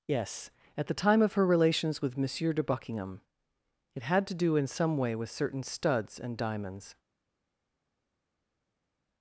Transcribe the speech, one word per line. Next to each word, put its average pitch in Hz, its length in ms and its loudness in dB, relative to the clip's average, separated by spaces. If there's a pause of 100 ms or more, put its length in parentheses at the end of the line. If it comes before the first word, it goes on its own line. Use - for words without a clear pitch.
"Yes, - 420 -4 (260)
at 147 120 -4
the 160 80 -2
time 208 260 6
of 214 120 4
her 196 120 4
relations 165 560 4
with 131 160 -2
Monsieur 156 360 0
de 151 100 0
Buckingham; 95 580 -4 (720)
it 131 80 -10
had 175 240 0
to 190 100 -8
do 165 200 2
in 143 100 4
some 160 320 0
way 120 180 0
with 113 140 -4
certain 135 320 -4
studs 123 580 -2
and 120 200 -8
diamonds." 104 560 -6 (2250)